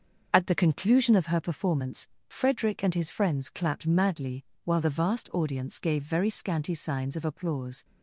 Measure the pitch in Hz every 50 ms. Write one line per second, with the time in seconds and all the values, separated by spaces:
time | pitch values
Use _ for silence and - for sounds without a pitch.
0 | _ _ _ _ _ _ - 190 180 - 175 - 180 160 151 - - 202 240 262
1 | 247 - 226 196 160 - 165 170 - 175 156 - - 185 160 139 127 127 - -
2 | - - - - _ _ - - - 262 262 - - 214 202 - - 185 165 175
3 | 165 - - - 208 180 147 139 131 - _ - 175 156 147 - - 160 165 180
4 | 190 196 170 160 135 131 127 131 _ - - _ _ 175 170 165 147 156 143 160
5 | 165 185 220 240 - - - 180 160 139 139 131 127 135 - - - 170 156 151
6 | 143 151 160 170 196 214 - - - - 170 156 147 - 175 - - - 143 131
7 | 131 135 139 165 147 156 - _ 180 170 151 135 127 127 127 - - _ _ _